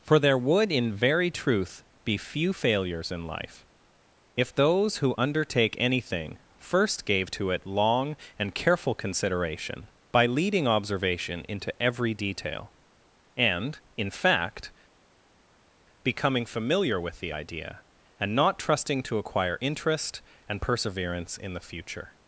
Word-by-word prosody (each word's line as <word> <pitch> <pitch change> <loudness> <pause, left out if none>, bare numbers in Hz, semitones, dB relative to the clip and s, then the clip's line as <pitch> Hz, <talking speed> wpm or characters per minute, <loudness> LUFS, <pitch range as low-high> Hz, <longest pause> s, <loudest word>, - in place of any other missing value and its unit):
For 155 - +6
there 140 -2 +6
would 165 - +3
in 120 -6 +2
very 155 - +3
truth 110 - -1 0.2
be 105 -3 0
few 160 - -1
failures 95 - 0
in 85 -2 -7
life 80 - -10 0.7
if 125 0 0
those 185 +9 +4
who 135 -3 +2
undertake 130 -3 +2
anything 115 - 0 0.2
first 195 +4 +1
gave 95 -3 +2
to 95 -3 -3
it 90 - -2
long 115 +9 +2 0.2
and 100 -3 -3
careful 170 -8 +2
consideration 90 -5 -3 0.2
by 120 -1 +7
leading 155 +6 +2
observation 95 -6 0
into 100 -2 -5
every 120 -2 +1
detail, 100 -3 -5 0.6
and, 125 - +2 0.2
in 105 -4 -2
fact, - - +1 1.3
becoming 130 -2 +1
familiar 115 - +1
with 85 0 -7
the 85 -4 -5
idea, 75 -1 -8 0.4
and 100 +2 -1
not 195 - +4
trusting 145 -3 +1
to 115 -4 -2
acquire 90 -3 -1
interest 155 +3 -1 0.3
and 100 -3 -5
perseverance 90 -6 -2
in 95 -2 -10
the 85 - -8
future. 85 -1 -11
115 Hz, 130 wpm, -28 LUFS, 95-140 Hz, 1.3 s, by